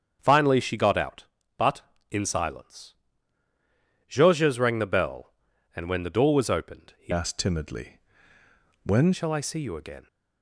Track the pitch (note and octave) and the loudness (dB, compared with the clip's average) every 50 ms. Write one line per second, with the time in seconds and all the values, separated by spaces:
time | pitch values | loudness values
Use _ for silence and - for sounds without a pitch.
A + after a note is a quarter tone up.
0 | _ _ _ _ _ - C#3 D3+ D3+ C#3 C3+ B2+ - - A#2+ G#2 A2+ G#2 F#2+ F2 | _ _ _ _ _ 4 4 6 6 4 4 2 2 -2 -4 2 2 2 2 2
1 | D2+ C2+ - - - _ _ _ _ _ _ - A2+ C3 - - _ _ _ _ | -2 -4 -8 -18 -20 _ _ _ _ _ _ 0 0 0 0 -2 _ _ _ _
2 | _ _ - G#2 G2+ - - F2 E2+ D#2 C2+ B1 - _ - - - - _ _ | _ _ -6 -4 -4 -2 -4 -4 -4 -4 -6 -10 -20 _ -20 -20 -20 -20 _ _
3 | _ _ _ _ _ _ _ _ _ _ _ _ _ _ _ _ _ _ _ _ | _ _ _ _ _ _ _ _ _ _ _ _ _ _ _ _ _ _ _ _
4 | _ _ - A#2+ D#3 F#3 F3+ C#3+ D#3+ D3+ B2 A#2 B2 A#2+ A#2 A2+ G#2+ F#2+ F#2+ F#2+ | _ _ 2 4 6 6 6 4 2 0 2 2 0 0 0 0 -2 0 2 0
5 | E2 C#2 B1+ B1+ B1 _ _ _ _ _ _ _ _ _ _ - E2+ F2 F2+ F2+ | 0 0 -4 -14 -18 _ _ _ _ _ _ _ _ _ _ -10 -6 -4 -4 -4
6 | F2 F2 D#2+ A#2 C3 D3+ D3 C#3+ B2+ - F#2+ E2 - - - - _ - _ _ | -4 -2 0 2 2 4 2 2 2 0 -2 -2 -4 -8 -20 -20 _ -20 _ _
7 | _ - F2 E2+ E2 - - - - G2+ F2 D#2+ D2 - B1+ A1+ A#1+ - _ _ | _ -4 -4 -4 -4 -6 -8 -4 -2 -2 -2 -2 -6 -8 -10 -12 -12 -14 _ _
8 | _ _ _ _ _ _ _ _ _ _ _ _ _ _ _ _ _ - G2 A#2 | _ _ _ _ _ _ _ _ _ _ _ _ _ _ _ _ _ 0 2 4
9 | D3+ F#3 F#3 - - D#3+ D#3 D3+ C#3 - - D#3+ D3 A2+ E2 D2+ D2+ - C#2+ C2 | 4 2 0 0 -4 -4 -4 -4 -6 -8 -8 -8 -8 -8 -10 -10 -12 -14 -18 -18
10 | A#1+ _ _ _ _ _ _ _ | -20 _ _ _ _ _ _ _